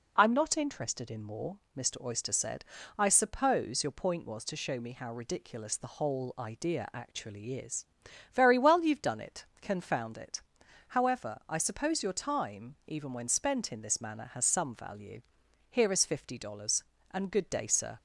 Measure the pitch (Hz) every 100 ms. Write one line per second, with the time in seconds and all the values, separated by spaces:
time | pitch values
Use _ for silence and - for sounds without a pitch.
0 | _ - 214 247 311 320 294 - 117 -
1 | 117 113 104 107 135 202 _ 139 123 -
2 | 127 113 - 101 113 120 - - - -
3 | 202 - 208 - 269 196 107 127 143 -
4 | 190 170 110 107 - 156 - 127 120 127
5 | 123 117 117 - - 117 107 - - -
6 | 151 131 127 - 110 113 165 156 101 120
7 | 117 - 110 101 110 131 117 - - _
8 | - - - - 254 247 285 349 330 277
9 | 131 107 104 - - _ - 185 - 135
10 | 113 110 - - _ _ - - - 254
11 | 254 254 113 107 - 160 - 208 294 320
12 | 202 180 - 294 123 101 120 147 - 151
13 | 143 123 120 - - 269 - 110 107 -
14 | 110 107 120 127 127 - 147 113 - 104
15 | 101 110 _ _ _ _ _ - 214 185
16 | - 151 - 120 104 104 104 - - _
17 | _ 190 190 208 170 - 110 - 110 110